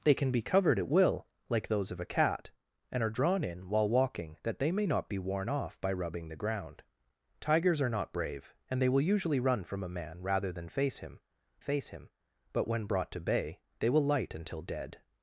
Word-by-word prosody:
They 145 -2 +7
can 135 -1 +1
be 120 -2 +2
covered 185 - +4
at - - -1
will, 185 +6 +4 0.2
like 115 -3 0
those 100 -3 0
of 90 - -6
a 90 - -5
cat, - - +1 0.4
and 125 -2 0
are 110 - +1
drawn 160 - +2
in 90 +1 -6
while 105 +1 +3
walking 110 -10 +1
that 115 - -3
they 145 +4 +1
may 205 +2 +1
not 155 - 0
be 100 - -2
worn 95 +1 -3
off 145 0 -3
by 95 0 0
rubbing 85 -2 -5
the 80 - -8
ground. 100 -4 -4 0.6
Tigers 160 0 +3
are 125 - +2
not 105 -4 -2
brave, 75 -5 -5
and 130 0 -1
they 130 - +5
will 135 +2 +4
usually 170 -4 +2
run 125 -5 +2
from 100 +3 -5
a 90 0 -7
man 85 +1 -8
rather 95 0 +1
than 85 -1 -9
face 135 +2 0
him - - -12 0.4
face 145 -1 -2
him; - - -14 0.4
but - - +1
when 115 -2 -1
brought 95 -3 -1
to 90 - -6
bay, - - -1 0.2
they 115 - +3
will 155 +2 +5
light 145 -3 +1
until 80 +1 -7
dead. - - -7
110 Hz, 220 wpm, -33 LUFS, 90-140 Hz, 0.6 s, They